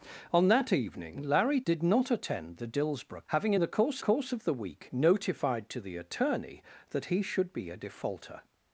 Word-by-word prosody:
On 175 +2 +7
that 240 +2 +5
evening 105 - -2
Larry 245 - +3
Did 170 -1 +1
not 245 +9 +4
attend 85 - -3
the 120 - -6
Dillsborough 145 +1 -3
Having 200 +7 +2
in 195 - +4
the 170 - +1
course 260 +5 +1
course 255 +4 +1
of 240 -1 -4
the - - +2
week 100 - -9
notified 140 - +2
to 125 - -7
the 90 -3 -9
attorney 85 0 -3 0.3
that - - -4
he 190 +3 +3
should 185 -2 -1
be 85 - -7
a 85 - -9
defaulter. - - -8
170 Hz, 185 wpm, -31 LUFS, -, 0.3 s, On